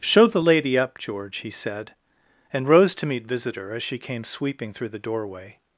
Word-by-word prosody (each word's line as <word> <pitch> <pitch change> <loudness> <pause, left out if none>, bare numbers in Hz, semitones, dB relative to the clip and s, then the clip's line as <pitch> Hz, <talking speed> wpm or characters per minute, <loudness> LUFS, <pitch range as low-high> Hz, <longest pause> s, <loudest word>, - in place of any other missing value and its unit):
"Show 220 +2 +8
the 205 -6 0
lady 155 -6 +4
up, 130 0 -1
George," 100 -1 -8
he 110 - -10
said, 105 +1 -5 0.6
and 135 -1 -4
rose 175 +4 +7
to - - -3
meet 125 -5 -4
visitor 115 -4 -5
as 120 - -5
she 130 - -4
came 120 -2 -8
sweeping 120 -4 -3
through 115 +3 -8
the 110 0 -12
doorway. 105 -3 -8
120 Hz, 195 wpm, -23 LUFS, 110-140 Hz, 0.6 s, Show